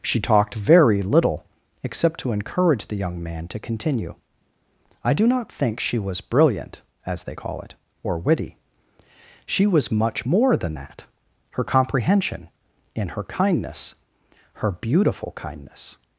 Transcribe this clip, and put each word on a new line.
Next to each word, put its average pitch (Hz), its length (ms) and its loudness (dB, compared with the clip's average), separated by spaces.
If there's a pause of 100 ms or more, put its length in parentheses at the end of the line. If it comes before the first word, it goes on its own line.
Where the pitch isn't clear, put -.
She - 180 -2
talked 104 360 2
very 113 460 6
little, 98 440 0 (380)
except - 380 -2
to 127 100 -2
encourage 120 560 0
the 107 80 -6
young 90 260 -4
man 82 280 -6
to 107 100 -8
continue. 113 560 -4 (880)
I 123 100 2
do 202 140 4
not 247 240 0
think 120 280 -2
she - 200 -2
was 98 220 -4
brilliant, 120 600 2 (240)
as 90 180 -4
they - 120 -10
call 80 280 -8
it, - 140 -16 (280)
or 95 140 -2
witty. 98 400 -2 (880)
She - 200 0
was 180 260 2
much 110 360 0
more 202 320 2
than 82 180 -4
that - 340 -12 (440)
her 123 120 -4
comprehension, 131 840 0 (460)
in 101 140 -4
her - 140 -6
kindness 156 720 -2 (640)
her 107 120 0
beautiful 127 640 -2
kindness! - 600 -10 (220)